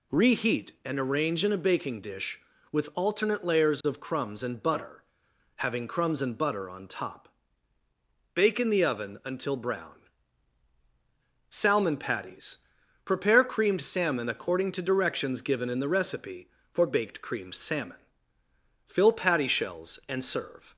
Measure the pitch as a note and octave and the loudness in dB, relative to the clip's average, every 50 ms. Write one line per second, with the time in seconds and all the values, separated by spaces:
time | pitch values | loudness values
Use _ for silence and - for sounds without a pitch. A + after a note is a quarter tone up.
0 | _ _ - D#3 A3 B3+ A#3 - - A3+ F3+ A2+ F#2+ - - _ _ C3 C3+ C#3 | _ _ 2 4 6 6 6 4 2 2 0 0 -2 -10 -20 _ _ -6 -4 -2
1 | C3+ C3 C#3 D3 D#3 E3 E3+ D#3+ F#3 G#3 G#3 F#3 D3+ F#3 F3+ E3 - C3+ A#2+ G#2+ | -2 0 0 0 0 0 0 0 0 0 0 0 2 2 2 2 0 -4 -6 -6
2 | F#2+ G#2 G2 F#2+ - - - - _ _ _ _ _ _ - D3+ D3+ - - F#3 | -8 -10 -8 -6 -8 -8 -8 -12 _ _ _ _ _ _ -2 -2 -2 -2 -4 0
3 | F#3 G#3 G#3 - A3 G#3+ G#3+ G3+ - F3 E3 D#3+ D#3 D3+ D3 C3+ - D3 C3 - | 0 0 0 0 0 0 -2 -2 0 2 4 4 4 4 2 2 0 -2 -2 -2
4 | - - E3 D3+ B2 G#2+ G#2 G#2 B2+ B2 B2 A2+ - D#3+ D#3 - - - - - | -6 -4 -2 -2 -2 -4 -6 -6 -6 -6 -6 -2 0 0 0 0 -4 -10 -16 -20
5 | _ _ _ _ _ _ _ _ _ _ _ - - B2+ A#2 A#2+ A#2+ A2+ - E3+ | _ _ _ _ _ _ _ _ _ _ _ -6 -4 -2 -2 -4 -6 -4 -2 0
6 | E3+ E3 D#3+ C3 C#3 B2+ A2+ A2+ D#3 D3 A#2 G2+ F#2+ F2+ F#2 F#2 F#2+ F#2+ - - | 0 0 0 0 -2 -4 -2 -2 -2 -2 -2 -4 -8 -10 -10 -14 -12 -12 -8 -8
7 | C3+ G#2+ F2+ - _ - _ _ _ _ _ _ _ _ _ _ _ _ _ _ | -8 -8 -8 -14 _ -20 _ _ _ _ _ _ _ _ _ _ _ _ _ _
8 | _ _ _ _ _ _ _ E3+ F#3+ A3+ A3+ A#3+ B3 A3+ G#3+ G3 E3+ C#3+ A#2 G2+ | _ _ _ _ _ _ _ 4 4 4 4 2 0 2 4 4 4 4 2 -2
9 | G#2+ G2 G2+ - _ C3 C3 B2+ - C#3 C#3 B2 A2+ B2 A2+ F2+ D#2+ D#2+ - - | -4 -8 -8 -10 _ -8 -6 -4 -2 -4 -4 -2 -2 -4 -4 -4 -8 -16 -20 -20
10 | _ _ _ _ _ _ _ _ _ _ _ _ _ _ _ _ _ _ _ _ | _ _ _ _ _ _ _ _ _ _ _ _ _ _ _ _ _ _ _ _
11 | _ _ _ _ _ _ _ _ _ _ - - - G#3 G3+ G#3+ G3+ E3+ D3 C3+ | _ _ _ _ _ _ _ _ _ _ -2 2 4 4 4 4 4 2 0 -2
12 | - - B2 G#2+ F2 F2+ F#2 - - - - _ _ _ _ _ _ _ _ _ | -2 -4 -4 -4 -4 -12 -12 -10 -10 -10 -10 _ _ _ _ _ _ _ _ _
13 | _ - F#3+ F#3 - G3+ A3 B3 B3+ B3+ - - G#3+ G#3 G3 E3+ C3+ - - F#3 | _ -4 -4 0 4 6 6 6 6 4 0 2 2 2 2 2 0 0 0 0
14 | F3 D#3+ C3+ A#2+ A#2 A#2+ A2+ - - - F3+ F#3 F#3+ G3 F#3 F#3 F3 F3+ F#3+ G3 | 0 0 0 0 -2 -4 -6 -4 -2 0 0 0 0 -2 -2 -2 0 2 2 2
15 | F#3 E3+ - - - C3+ C3 A#2 - - C3+ A#2 B2 B2 B2 B2+ C#3 C#3+ F3 F#3+ | 2 0 0 -2 -2 -2 -4 -4 -2 -2 -2 0 0 -4 -2 -2 -2 0 0 2
16 | F3+ - - A#2+ - G2 F#2 F2+ F2+ _ _ _ _ _ _ - F3 D3+ B2 - | 2 0 -2 -2 -6 -10 -12 -12 -14 _ _ _ _ _ _ 2 2 4 2 -2
17 | A2+ G2 - - - - B2+ G#2+ F#2 F#2 - - - - D#3+ D3 A2+ F2+ - - | -2 -2 -10 -14 -8 -8 -8 -8 -6 -10 -8 -6 -4 -4 -4 -4 -4 -8 -12 -20
18 | _ _ _ _ _ _ _ _ _ _ _ _ _ _ _ _ _ - - - | _ _ _ _ _ _ _ _ _ _ _ _ _ _ _ _ _ -4 0 6
19 | G3 A3 A3+ - - F#3+ F3 D#3+ C#3 B2 - - A#2 F#2+ F2 E2 E2 - - - | 6 6 4 4 2 2 2 2 2 2 0 0 0 -4 -6 -10 -8 -8 -8 -8
20 | _ - C3+ C3 C3 - - C3+ F#2 - - - - - - | _ -8 -4 -2 0 0 0 0 -2 -6 -16 -20 -20 -20 -20